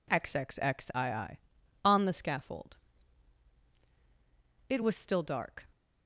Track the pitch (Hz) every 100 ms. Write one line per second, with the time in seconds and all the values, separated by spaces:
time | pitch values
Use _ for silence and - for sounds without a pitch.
0 | - 175 - 151 131 - 139 135 - 127
1 | 127 110 104 147 _ _ _ _ 202 202
2 | 190 - - 135 - - - - _ _
3 | _ _ - _ _ _ _ _ _ _
4 | _ _ _ _ _ _ _ 262 220 -
5 | - 185 156 135 - - - _ _ _